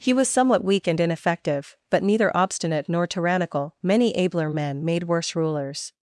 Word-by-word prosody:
He 255 - +3
was 265 0 +3
somewhat 255 -1 +3
weak 195 -1 +1
and 170 -1 +1
ineffective, 170 -3 -2
but - - +3
neither 205 +1 +2
obstinate 170 -5 0
nor 170 0 0
tyrannical; 170 -5 -2
many 215 +5 +3
abler 175 -3 0
men 150 -1 -4
made 170 +1 0
worse 170 -1 -1
rulers. 150 -3 -3
170 Hz, 165 wpm, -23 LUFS, 155-190 Hz, -, He